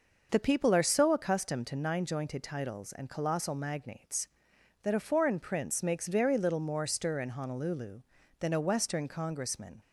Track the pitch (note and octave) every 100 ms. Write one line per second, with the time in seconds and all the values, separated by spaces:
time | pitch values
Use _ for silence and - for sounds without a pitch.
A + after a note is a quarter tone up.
0 | _ _ _ G#3+ - C#4 B3+ F3 E3+ -
1 | D4+ D#4 - F#3+ - C3 A#2+ C#3 D#3 E3+
2 | F3+ D#3 D3 C#3 - C#3+ C3 G2+ G2 -
3 | C3+ - D3+ E3+ - C#3 C#3+ D3 C3 -
4 | _ - - _ _ _ _ _ G#3 G#3
5 | - D4+ D#4 F#3 - F3 F#2+ - F3 E3+
6 | - G3+ B3+ C4 F3+ E3 D#3 D3+ D3+ -
7 | E3+ D3+ B2+ B2+ C3 B2+ D#3+ D#3+ A2 G#2
8 | - _ _ _ E3 D#3+ D#3 A3 - E3+
9 | D3 - E3 D3 B2+ - G2 G#2+ _